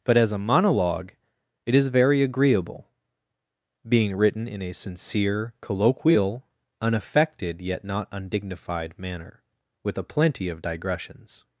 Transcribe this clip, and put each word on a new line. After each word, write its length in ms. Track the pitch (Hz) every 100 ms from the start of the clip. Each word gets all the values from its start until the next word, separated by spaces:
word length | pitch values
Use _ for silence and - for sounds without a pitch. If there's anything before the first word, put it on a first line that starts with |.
But 140 | - 120
as 140 | 110
a 60 | 104
monologue 760 | 104 143 202 117 90 85 90 _ _ _ _ _
it 120 | -
is 140 | 131 135
very 340 | 127 131 143
agreeable, 680 | 135 127 139 107 87 - - _ _ _ _ _ _ _ _ _ 113
being 280 | 117 107
written 320 | 95 107 110 117
in 160 | 101
a 100 | 92
sincere, 800 | 90 98 90 - 107 101 104 117 _
colloquial, 800 | - 98 110 131 156 156 98 120 _ _ _ _
unaffected 800 | 113 113 - 147 165 - 87 87
yet 220 | 90 90
not 240 | 98 101 -
undignified 880 | 101 95 104 98 87 - 87 82 87
manner, 460 | 92 87 80 _ _ _ _ _
with 120 | 104
a 80 | 98
plenty 460 | - - 156 - 90
of 140 | 80
digressions. 800 | 85 82 95 92 - - 104 - _ _